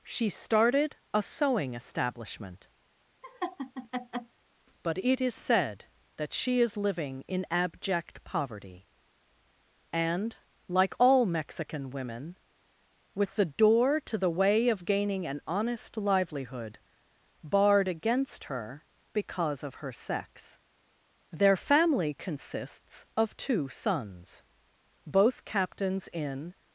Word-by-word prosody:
She 230 -3 -1
started 240 - +3 0.2
a 210 - +4
sewing 225 - +1
establishment, 115 -5 -5 2.2
but 165 0 -1
it 255 +6 +2
is 250 -3 +1
said 165 - +1 0.3
that 150 -1 -5
she 250 -1 +2
is 235 -3 +3
living 165 -10 -2
in 185 0 -2
abject 175 0 -1
poverty, 105 - -6 1.1
and, 170 +7 0 0.3
like 185 +1 +3
all 255 0 +8
Mexican 160 -5 -4
women, 135 +6 -8 0.8
with 200 -1 0
the 205 -3 +4
door 225 - +5
to 220 - -3
the 185 -3 +2
way 200 +7 +4
of 200 -7 -1
gaining 200 -2 +1
an 140 -1 -5
honest 220 +6 -2
livelihood 145 - -1 0.6
barred 200 +4 +5
against 230 +10 -1
her 125 +2 -7 0.3
because 170 -9 -2
of 140 -2 -7
her 140 -3 -7
sex. 120 - -7 0.7
Their 195 +4 +5
family 285 - +4
consists 150 -1 -7
of 225 -1 +1
two 200 - 0
sons, 120 - -4 0.6
both 200 +6 +3
captains 190 -1 -1
in 150 +2 -5
185 Hz, 110 wpm, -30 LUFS, 145-215 Hz, 2.2 s, all